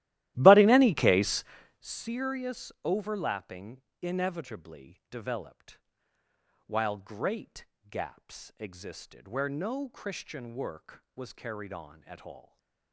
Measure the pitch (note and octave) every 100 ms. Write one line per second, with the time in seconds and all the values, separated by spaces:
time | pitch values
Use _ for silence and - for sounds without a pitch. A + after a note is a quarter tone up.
0 | _ _ _ - D3 G3+ G3+ C4 B3+ D#3+
1 | A2+ F#2 G#2+ - - - - _ - -
2 | - A#3+ C4+ C4 B3+ A#3 - - D#3+ G3+
3 | G3 G#3 C#3 G2 - F2+ G2+ B2+ _ _
4 | F3 F3+ F#3 E3+ C3+ G2+ E2 D2+ C2+ F2+
5 | _ B2 A2 A2+ D2 - - - _ _
6 | _ _ _ _ _ _ - G#2+ A2 G#2
7 | F#2+ G#2 D#3+ A3 - - - _ G#2 G2+
8 | D#2 - _ - - _ G#2+ F2+ F#2+ -
9 | - - G2 B2 C#3 C#3+ G3 C4+ C4+ -
10 | G3+ F3+ - C#3+ A#2+ A#2 A#2 D#2 - -
11 | _ - B2+ - A#2+ G#2+ G2+ F2+ D2+ D#2
12 | D#2+ F2 F2 C#2 - _ _ _ _